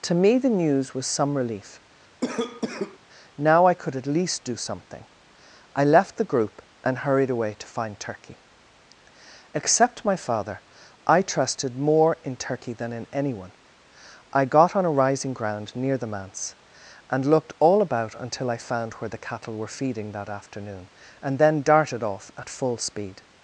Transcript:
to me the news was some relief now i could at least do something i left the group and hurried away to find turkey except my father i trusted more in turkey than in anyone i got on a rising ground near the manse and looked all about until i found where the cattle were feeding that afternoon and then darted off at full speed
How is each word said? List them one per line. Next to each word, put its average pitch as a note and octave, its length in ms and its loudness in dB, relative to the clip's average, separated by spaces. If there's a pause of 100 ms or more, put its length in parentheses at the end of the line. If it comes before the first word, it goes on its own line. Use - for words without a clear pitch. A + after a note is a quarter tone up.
to F3 120 0
me G3+ 220 6
the B3+ 120 2
news D3+ 440 2
was C3 120 -6
some C#3+ 320 -2
relief A2+ 420 -6 (1600)
now D#3+ 300 6
i F3+ 60 4
could D#3 220 -6
at C3+ 120 -6
least E3+ 360 -2
do B2 120 -4
something - 500 -12 (720)
i C#3+ 100 2
left D#3+ 320 6
the A3 80 0
group A2+ 360 -2 (220)
and B2+ 160 0
hurried C3+ 320 2
away A2+ 240 -2
to - 120 -16
find A2 320 -8
turkey - 380 -14 (1160)
except - 520 2
my G3 100 2
father G#2 460 -4 (460)
i D#3+ 140 6
trusted C3 540 -4
more D#3 480 2
in C3 140 -6
turkey - 360 -8
than A#2 200 -8
in A#2 180 -10
anyone B2+ 420 -4 (800)
i C#3 140 4
got D3+ 300 4
on F#3+ 100 2
a E3 60 2
rising C3+ 420 2
ground G#2+ 420 -6
near C3 220 0
the A#2+ 100 -6
manse G2 480 -10 (540)
and C3 160 0
looked D3+ 340 2
all F#3 220 6
about A#2 340 -2
until B2 340 -6
i A#2 80 -2
found A#2 360 -4
where A2+ 160 -8
the - 180 -12
cattle A2+ 300 -8
were G#2+ 200 -8
feeding A2 340 -6
that G2+ 180 -10
afternoon G2+ 600 -12 (320)
and C3+ 180 -4
then D3+ 220 6
darted C#3+ 420 4
off G2+ 340 -6
at - 120 -14
full B2 280 -4
speed G2+ 480 -10 (180)